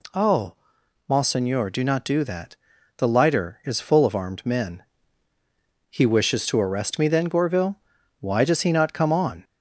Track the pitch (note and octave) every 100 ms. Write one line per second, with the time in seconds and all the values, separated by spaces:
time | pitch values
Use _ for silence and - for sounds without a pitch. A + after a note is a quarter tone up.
0 | - F#3+ G#3+ D#3 F#2+ _ _ _ _ _
1 | - C#3 C#3 C3 B2 C3 G2+ A2+ C3 C3+
2 | - D3 C3 F2 - - _ _ _ -
3 | B2 A#2+ D#3 C3+ F2 - - A#2+ - D3+
4 | B2+ G2 F#2 F#2+ A#2+ B2 G2 F2 _ _
5 | _ _ _ _ _ _ _ _ _ -
6 | B2 A2 - A#2+ - A#2+ F#2+ G2 G#2 -
7 | D3+ D#3+ E3+ E3+ F3 F#3 F#3 G3 _ _
8 | _ _ G2 G2+ C#3 E3+ F3+ D#3+ D#3 -
9 | D#3 E3 D#3+ F2+ - _